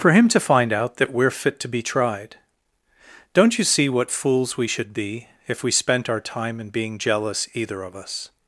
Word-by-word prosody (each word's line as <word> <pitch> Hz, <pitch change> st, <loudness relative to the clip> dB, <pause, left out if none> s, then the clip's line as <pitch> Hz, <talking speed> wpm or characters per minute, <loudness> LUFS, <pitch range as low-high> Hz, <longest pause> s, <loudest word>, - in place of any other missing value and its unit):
"For 175 Hz, -3 st, +6 dB
him 230 Hz, +4 st, +8 dB
to 225 Hz, -1 st, +5 dB
find 120 Hz, -, +3 dB
out 120 Hz, +3 st, -2 dB
that 135 Hz, 0 st, +1 dB
we're 125 Hz, +2 st, +3 dB
fit -, -, -3 dB
to -, -, -6 dB
be 120 Hz, -1 st, -4 dB
tried. 110 Hz, -4 st, -2 dB, 1.0 s
Don't 230 Hz, +6 st, +6 dB
you -, -, +3 dB
see 150 Hz, -5 st, +4 dB
what 125 Hz, -2 st, -1 dB
fools 130 Hz, -3 st, 0 dB
we 120 Hz, -3 st, -1 dB
should 105 Hz, -1 st, -4 dB
be 110 Hz, +3 st, -7 dB, 0.2 s
if -, -, -5 dB
we -, -, -2 dB
spent 125 Hz, -1 st, +2 dB
our 110 Hz, -2 st, -2 dB
time 115 Hz, -1 st, -7 dB
in 105 Hz, -, -12 dB
being 110 Hz, 0 st, -5 dB
jealous, 105 Hz, 0 st, -1 dB
either 110 Hz, -5 st, -6 dB
of 95 Hz, +1 st, -13 dB
us. 95 Hz, -, -9 dB
120 Hz, 210 wpm, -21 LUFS, 110-130 Hz, 1.0 s, him